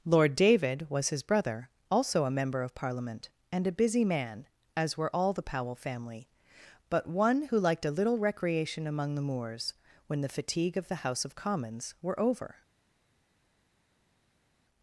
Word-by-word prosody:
Lord 160 Hz, -4 st, +6 dB
David 165 Hz, -, +5 dB
was 140 Hz, -1 st, +1 dB
his 150 Hz, -3 st, -2 dB
brother, 130 Hz, -, 0 dB, 0.2 s
also 205 Hz, -, +4 dB
a 130 Hz, -, 0 dB
Member 135 Hz, -1 st, -1 dB
of 125 Hz, 0 st, -7 dB
Parliament, 125 Hz, -3 st, -6 dB, 0.2 s
and 185 Hz, +1 st, 0 dB
a -, -, +2 dB
busy 230 Hz, +5 st, +3 dB
man, 135 Hz, -, -2 dB, 0.3 s
as 160 Hz, -1 st, 0 dB
were 160 Hz, +1 st, -2 dB
all 185 Hz, +2 st, +3 dB
the 180 Hz, -3 st, -5 dB
Powell 125 Hz, -4 st, -5 dB
family; 120 Hz, -3 st, -9 dB, 0.6 s
but -, -, +1 dB
one 230 Hz, -, +3 dB
who 225 Hz, -, +4 dB
liked 165 Hz, -5 st, +2 dB
a 150 Hz, -, +1 dB
little 210 Hz, +10 st, +2 dB
recreation 170 Hz, -7 st, -1 dB
among 145 Hz, -1 st, -2 dB
the 145 Hz, -, -2 dB
moors 115 Hz, -4 st, -4 dB, 0.3 s
when 150 Hz, -1 st, -2 dB
the 140 Hz, -, -2 dB
fatigue 170 Hz, +6 st, -2 dB
of 190 Hz, -3 st, -2 dB
the 185 Hz, -5 st, -5 dB
House 125 Hz, -1 st, 0 dB
of 140 Hz, -, -11 dB
Commons 125 Hz, -, -4 dB
were 185 Hz, +2 st, -3 dB
over. 240 Hz, +2 st, 0 dB
155 Hz, 160 wpm, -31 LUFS, 130-190 Hz, 0.6 s, Lord